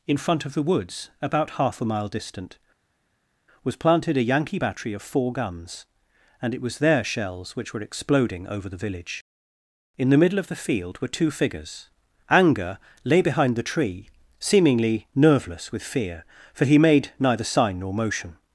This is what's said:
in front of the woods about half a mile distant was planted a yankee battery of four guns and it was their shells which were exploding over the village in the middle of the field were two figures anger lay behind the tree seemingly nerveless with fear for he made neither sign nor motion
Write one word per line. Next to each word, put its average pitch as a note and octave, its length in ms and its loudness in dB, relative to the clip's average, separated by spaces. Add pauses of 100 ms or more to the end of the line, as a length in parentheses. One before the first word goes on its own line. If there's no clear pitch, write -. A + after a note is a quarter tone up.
in D3 100 0
front D#3+ 280 -2
of C#3 80 -10
the D#3+ 80 -2
woods C#3+ 480 -4 (120)
about D3+ 300 -2
half B2+ 300 -2
a B2+ 40 -2
mile G#2+ 240 -2
distant - 480 -12 (1080)
was B2+ 120 -4
planted E3 400 2
a C3 60 2
yankee C#3 360 0
battery A#2+ 380 -6
of G2+ 80 -10
four B2 300 -2
guns F2+ 540 -10 (560)
and A#2+ 120 -2
it B2+ 80 -8
was A#2+ 180 -6
their D3 240 2
shells F#2 520 -8
which A#2 180 -10
were A2+ 80 -8
exploding G#2 680 -2
over G2 220 -8
the F#2 80 -12
village F#2 480 -10 (720)
in C3 120 0
the C#3 80 8
middle F3+ 220 4
of F3 80 -6
the F3 80 -8
field F#2 460 -6
were B2 60 -4
two D#3+ 240 -2
figures - 580 -6 (400)
anger A2 500 4 (260)
lay D#3 160 4
behind C#3+ 340 2
the A#2 80 -2
tree G2+ 460 -4 (300)
seemingly A#2 760 4
nerveless C3+ 560 4
with A2 120 -8
fear F2 420 -6 (300)
for D3 100 2
he D3 140 6
made D3+ 400 6
neither A#2+ 240 0
sign G#2 360 0
nor F#2+ 140 -6
motion G2 440 -4 (180)